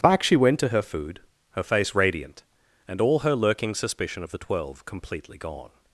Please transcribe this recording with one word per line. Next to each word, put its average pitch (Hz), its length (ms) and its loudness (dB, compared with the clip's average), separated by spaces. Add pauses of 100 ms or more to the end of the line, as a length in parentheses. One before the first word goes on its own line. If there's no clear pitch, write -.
Back 185 220 4
she - 120 4
went 131 260 4
to 135 80 0
her 107 120 2
food, 80 380 -8 (320)
her 95 100 -6
face 104 320 0
radiant, 82 500 0 (440)
and 95 120 -8
all 131 200 4
her 147 160 0
lurking 107 400 0
suspicion 95 480 -6
of 85 100 -10
the 92 60 -8
twelve 76 480 -6
completely 82 520 -12
gone. 69 340 -12 (220)